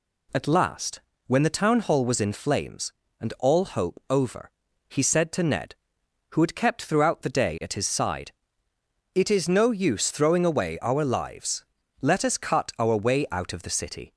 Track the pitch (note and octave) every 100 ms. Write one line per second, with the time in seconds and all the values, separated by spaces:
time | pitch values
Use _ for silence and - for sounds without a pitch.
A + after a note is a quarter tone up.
0 | _ _ _ C#3 C#3+ E3+ G2+ - - -
1 | _ _ - C3 D#3 - G#3 A#3+ F#3+ D3
2 | B2 B2 G#2 G2+ C#3+ B2+ C2+ G1+ - _
3 | _ _ A2+ - B2+ E3 F#3+ - F2 -
4 | _ C#3 B2+ - - _ _ _ _ -
5 | C3 D#3+ E3+ - E3 F#2+ - - _ _
6 | _ _ _ - E3 - A#3 - - D3+
7 | D#3 - C#3+ C3+ G2+ D#2+ D#2 - F#2+ -
8 | A2+ C#2+ C#2 _ _ _ _ _ _ _
9 | _ F#3 F#3+ G3+ E3 F#3 A#3 G3+ F#3 G2+
10 | - - D3+ F3+ F3 C3+ F2 D#2+ A2+ C#3
11 | D3 G#2+ C2+ G1+ - - _ _ _ _
12 | C3 F#3 C4 - - D#3 - - A2+ A2
13 | A2 C3+ - F2+ F2+ F2 - - E2 -
14 | -